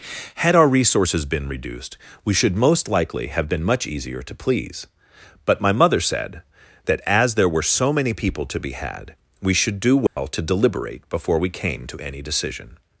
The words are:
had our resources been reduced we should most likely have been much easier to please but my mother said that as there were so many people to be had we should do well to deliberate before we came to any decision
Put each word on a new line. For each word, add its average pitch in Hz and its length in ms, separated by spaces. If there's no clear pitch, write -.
had 170 200
our 160 120
resources 107 580
been 71 220
reduced 62 480
we 104 80
should 98 220
most 135 340
likely 82 380
have 76 220
been 80 140
much 120 220
easier 64 380
to - 100
please - 540
but - 160
my 101 100
mother 123 280
said 53 420
that 78 200
as 113 300
there 98 140
were 80 120
so 131 320
many 131 200
people 90 340
to - 120
be 69 120
had 50 420
we 95 100
should 101 260
do 123 160
well 110 300
to - 160
deliberate 78 680
before 85 300
we 90 140
came 62 340
to - 140
any 71 240
decision 67 560